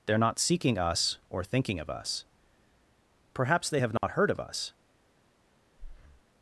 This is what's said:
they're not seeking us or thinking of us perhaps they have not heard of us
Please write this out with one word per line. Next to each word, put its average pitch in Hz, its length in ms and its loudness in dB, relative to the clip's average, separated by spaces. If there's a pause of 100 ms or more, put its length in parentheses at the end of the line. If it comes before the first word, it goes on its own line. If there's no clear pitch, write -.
they're 107 120 2
not 113 220 2
seeking 151 380 2
us 85 420 0 (100)
or 92 140 -4
thinking 120 360 0
of 73 120 -6
us - 340 -6 (1080)
perhaps 147 340 2
they 143 120 2
have 120 120 2
not 110 200 0
heard 180 180 2
of - 100 -2
us - 320 -8 (1700)